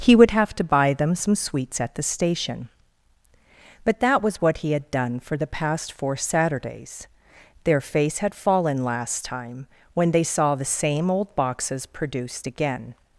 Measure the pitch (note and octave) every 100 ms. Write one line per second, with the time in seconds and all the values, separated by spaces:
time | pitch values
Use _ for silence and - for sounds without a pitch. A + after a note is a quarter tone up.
0 | - A#3 A3+ G#3+ G#3+ - E3+ C#3+ C#3 C#3
1 | D3+ F3 - G#3 - C#3 B2+ - B2 -
2 | - - E3+ E3+ - A2+ B2 _ _ _
3 | _ _ _ _ _ - - - - G#3+
4 | B3 C4 G#3+ - E3 D#3 D#3 D3 C#3+ C3+
5 | B2 B2 - D3+ D3+ - D#3 D#3+ - -
6 | C#3 C3+ - E3 E3 C3+ A#2 A2+ B2+ -
7 | - _ _ - - _ - D3 - D#3
8 | D3+ - G3+ - - F#3+ E3 C3+ B2 A#2+
9 | A#2 - - B2+ A#2+ B2 C3+ _ _ -
10 | F3 E3 D#3+ - D3+ C#3 C#3 - D3+ D3
11 | F3+ F#3 G#3 - C3 B2 - C3+ - -
12 | D3 C3 B2 - C3+ - D3 B2 A2+ -
13 | _